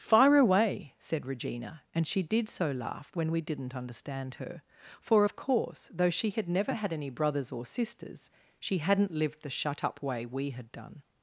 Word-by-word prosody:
"Fire 265 +6 +8
away," 210 - +4
said 160 -4 -3
Regina, 130 +2 -6
and 165 -1 +1
she 190 - +1
did 220 +5 +1
so 165 -5 0
laugh 130 +4 -7
when 165 -2 0
we 165 - +1
didn't 140 -5 -5
understand 130 +1 -7
her; - - -9 0.4
for, 215 -2 +5
of 205 - +2
course, 260 -3 -1
though 180 +1 +3
she 205 +5 +1
had 210 -1 -2
never 190 +4 +1
had 205 -6 -2
any 150 -3 -4
brothers 145 -1 -1
or 120 -1 -6
sisters, 235 - -5 0.3
she 190 - 0
hadn't 200 +4 +3
lived 155 -1 -2
the 145 - -7
shut 145 +2 -2
up 145 - -2
way 125 -4 -3
we 135 +3 -4
had 120 -2 -11
done. 145 - -14
155 Hz, 190 wpm, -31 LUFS, 135-200 Hz, 0.4 s, Fire